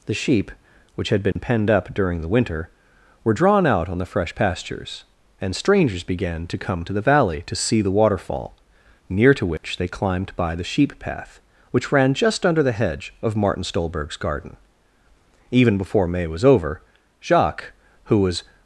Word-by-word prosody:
The -, -, -3 dB
sheep, -, -, 0 dB, 0.4 s
which -, -, -4 dB
had 105 Hz, -2 st, +1 dB
been 90 Hz, -3 st, -1 dB
penned 110 Hz, +1 st, 0 dB
up 100 Hz, -5 st, +2 dB
during 90 Hz, -4 st, -2 dB
the 80 Hz, -, -8 dB
winter, 90 Hz, -8 st, -1 dB, 0.5 s
were 110 Hz, -1 st, +2 dB
drawn 195 Hz, 0 st, +5 dB
out 100 Hz, -, +2 dB
on 90 Hz, -2 st, -6 dB
the 95 Hz, -, -4 dB
fresh 85 Hz, -, -4 dB
pastures, -, -, -4 dB, 0.3 s
and 95 Hz, -1 st, -5 dB
strangers 165 Hz, -, +2 dB
began 85 Hz, -2 st, -5 dB
to -, -, -6 dB
come 90 Hz, -4 st, -5 dB
to 95 Hz, -, -8 dB
the 105 Hz, -, -2 dB
valley 115 Hz, -, +3 dB
to -, -, -8 dB
see 110 Hz, -, +2 dB
the 100 Hz, -2 st, -1 dB
waterfall, 100 Hz, -3 st, 0 dB, 0.5 s
near 115 Hz, +9 st, +6 dB
to 120 Hz, -, -4 dB
which 80 Hz, -3 st, -5 dB
they 90 Hz, -, -3 dB
climbed 95 Hz, 0 st, -4 dB
by 85 Hz, -2 st, -3 dB
the 90 Hz, -, -6 dB
sheep 140 Hz, -, 0 dB
path, -, -, -10 dB, 0.3 s
which -, -, -1 dB
ran 135 Hz, -1 st, +5 dB
just 220 Hz, +8 st, +1 dB
under 165 Hz, -4 st, +4 dB
the 130 Hz, -, +2 dB
hedge 100 Hz, -, -4 dB
of 115 Hz, -2 st, -2 dB
Martin 100 Hz, -3 st, 0 dB
Stolberg's 80 Hz, -2 st, -5 dB
garden. -, -, -6 dB, 0.9 s
Even 120 Hz, -4 st, +5 dB
before 95 Hz, -1 st, 0 dB
May 90 Hz, 0 st, -3 dB
was 80 Hz, +8 st, -4 dB
over, 135 Hz, -4 st, +5 dB, 0.4 s
Jacques, -, -, +1 dB, 0.3 s
who 110 Hz, -, +3 dB
was 90 Hz, -3 st, 0 dB
100 Hz, 180 wpm, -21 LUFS, 90-120 Hz, 0.9 s, near